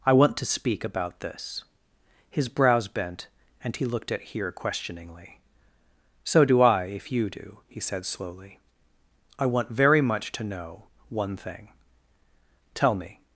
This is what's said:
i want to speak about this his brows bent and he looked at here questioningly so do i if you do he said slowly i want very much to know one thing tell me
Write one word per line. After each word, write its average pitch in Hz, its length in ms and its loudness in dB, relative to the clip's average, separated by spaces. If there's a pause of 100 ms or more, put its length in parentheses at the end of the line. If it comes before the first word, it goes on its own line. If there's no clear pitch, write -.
i 135 100 4
want 139 240 6
to - 100 -6
speak - 360 -2
about 90 360 -6
this - 440 -12 (640)
his 131 220 -4
brows 120 380 4
bent 90 400 -6 (360)
and 120 120 -6
he 135 100 -4
looked 117 260 -6
at - 220 -8
here 101 180 -4
questioningly 85 920 -10 (840)
so 160 200 4
do 127 180 6
i 107 240 6
if 101 260 -10
you 117 180 0
do - 380 -16
he - 120 -14
said 95 280 -6
slowly 95 520 -12 (760)
i 139 80 -2
want 123 240 0
very 139 320 4
much 110 320 -2
to 113 100 -10
know 87 440 -10 (220)
one 101 280 -4
thing - 340 -14 (1000)
tell 123 220 2
me - 260 -12 (140)